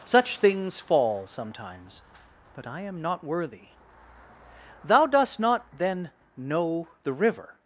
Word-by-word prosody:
Such 245 0 +4
things 195 -5 +2
fall 110 - +1
sometimes, 95 -3 -11 0.5
but - - -15
I 170 - -10
am 195 -4 -10
not 175 +2 -4
worthy. 165 +2 -6 1.1
Thou 315 - +7
dost 275 -6 +2
not, 235 +1 +2
then, 180 -3 -3 0.3
know 165 +5 -3 0.2
the 140 - -3
River?" 220 - -1
175 Hz, 125 wpm, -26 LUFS, 135-205 Hz, 1.1 s, Thou